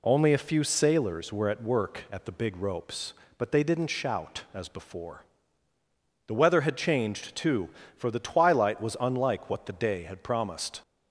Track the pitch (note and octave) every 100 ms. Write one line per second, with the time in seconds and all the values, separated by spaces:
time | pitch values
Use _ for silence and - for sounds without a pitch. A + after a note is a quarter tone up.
0 | A2+ C#3 D#3 C#3+ - D#3 D3 - D3+ D#3+
1 | G#2+ E2 - G#2 G#2 A2 A2+ B2 F#2+ -
2 | - F#2+ - F2+ A2+ F#2 G2 E2+ - -
3 | - - - _ A#2+ D3 D3 E3+ D#3+ -
4 | C3+ G2+ D#2 - - G2 F2 F2 - F2+
5 | E2+ F2 _ _ _ _ _ _ _ _
6 | _ _ - A2+ D#3+ E3+ D3 B2+ - C#3
7 | A2 G2+ - - E3+ A#2+ E2 - - _
8 | A#2+ A2+ - - F3 C#3+ G#2 G#2+ A2+ -
9 | B2 B2+ C3 G#2 - G#2+ - F#2+ A2+ F#2
10 | E2 F#2 - A#2 G#2+ E2 - - _ _
11 | _